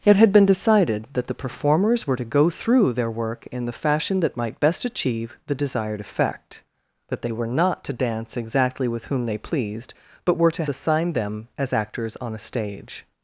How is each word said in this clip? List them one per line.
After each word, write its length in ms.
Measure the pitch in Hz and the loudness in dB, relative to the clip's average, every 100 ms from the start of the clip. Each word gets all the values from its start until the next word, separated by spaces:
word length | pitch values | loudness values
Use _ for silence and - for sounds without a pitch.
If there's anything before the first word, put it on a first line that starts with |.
It 120 | 208 | 6
had 160 | 196 214 | 8 8
been 160 | 202 196 | 8 6
decided 600 | 190 - 214 151 107 110 | 4 4 4 2 -2 -4
that 140 | - - | -6 -4
the 80 | |
performers 720 | 123 131 - 147 156 208 233 - | -6 -6 -2 2 4 4 0 0
were 80 | |
to 100 | 127 | -2
go 240 | 117 143 160 | 0 2 2
through 440 | - - 254 165 | 2 2 4 4
their 180 | 120 117 | 2 -2
work 360 | 113 113 117 - | -2 -4 -6 -8
in 140 | 127 | -6
the 140 | 120 - | -6 -2
fashion 400 | 151 151 - 190 | 0 0 0 0
that 160 | 165 - | 0 -2
might 220 | 120 - | -6 0
best 240 | 147 175 | 0 0
achieve 540 | 247 - 135 113 117 - | -6 -2 -2 -2 -6 -12
the 80 | - | -8
desired 480 | 139 143 120 107 104 | -4 -2 -2 -4 -6
effect; 640 | - - 131 - _ - _ _ _ _ _ | -6 -2 -2 -2 _ -20 _ _ _ _ _
that 120 | 131 | -6
they 100 | 117 | -4
were 140 | 113 | -4
not 380 | 117 127 185 - | -2 0 0 -2
to 100 | - | -8
dance 420 | 127 123 110 113 | -4 -2 -2 -6
exactly 520 | 127 110 135 127 - 123 | -8 -2 0 0 0 -4
with 180 | 117 | -4
whom 220 | - 135 120 | -4 -4 -2
they 100 | 107 | -4
pleased, 560 | - 151 107 110 - - _ - | -4 -4 -2 -6 -10 -18 _ -4
but 140 | - 160 | -2 2
were 100 | 165 | 2
to 160 | - 143 | 2 -4
assigned 480 | 127 - 156 175 | -2 0 0 0
them 320 | 131 104 107 113 - | -2 -2 -6 -10 -6
as 160 | 135 | -2
actors 420 | 120 107 - 113 - | -2 -2 -4 -6 -6
on 180 | 120 | -6
a 40 | 110 | -6
stage. 680 | - 123 104 101 113 - _ _ | -4 -4 -4 -8 -14 -18 _ _